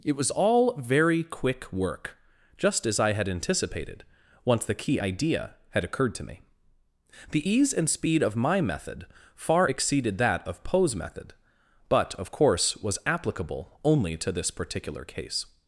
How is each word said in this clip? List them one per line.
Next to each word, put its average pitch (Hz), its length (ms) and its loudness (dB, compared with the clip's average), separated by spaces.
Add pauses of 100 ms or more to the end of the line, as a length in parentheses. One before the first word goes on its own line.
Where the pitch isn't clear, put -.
It 147 100 0
was 135 180 0
all 240 460 4
very 156 460 2
quick - 480 -4
work, 92 460 -4 (400)
just - 280 0
as 110 140 0
I 107 140 4
had 101 160 -2
anticipated, - 760 -4 (420)
once 117 200 2
the 107 100 -2
key 139 240 -2
idea 98 580 -2 (160)
had 98 120 0
occurred 113 320 -2
to - 80 -12
me. - 180 -14 (920)
The 156 180 0
ease 262 260 2
and 160 160 0
speed 160 340 0
of 107 140 0
my 151 240 2
method 76 460 -4 (280)
far 165 340 2
exceeded 127 520 0
that 104 300 2
of - 160 -10
Poe's 180 320 2
method, - 380 -10 (560)
but, 120 260 2
of - 160 -10
course, - 460 2
was 101 280 -4
applicable 98 800 -4
only 110 340 4
to 95 140 -4
this 85 180 -4
particular 80 540 -8
case. - 420 -8 (220)